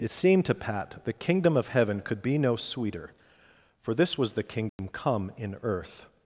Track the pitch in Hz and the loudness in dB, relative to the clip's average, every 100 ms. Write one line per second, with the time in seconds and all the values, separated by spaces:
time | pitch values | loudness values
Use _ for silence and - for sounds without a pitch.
0 | 113 - 185 190 175 120 - 104 - - | -4 2 6 6 4 0 -2 -6 -6 -8
1 | - - - 185 170 143 113 131 107 101 | -8 -4 0 4 4 4 2 2 2 0
2 | - 107 117 147 135 117 - 131 110 95 | -4 -4 0 2 2 0 -4 -4 -4 -6
3 | 78 _ _ _ _ _ _ _ - 113 | -14 _ _ _ _ _ _ _ -4 0
4 | 175 - 117 - - 117 110 - 95 - | 0 2 0 -2 -4 -4 -6 -6 -10 -4
5 | 147 110 95 - 104 98 117 92 - - | -2 0 -2 -8 -10 -6 -4 -4 -6 -18
6 | - _ | -20 _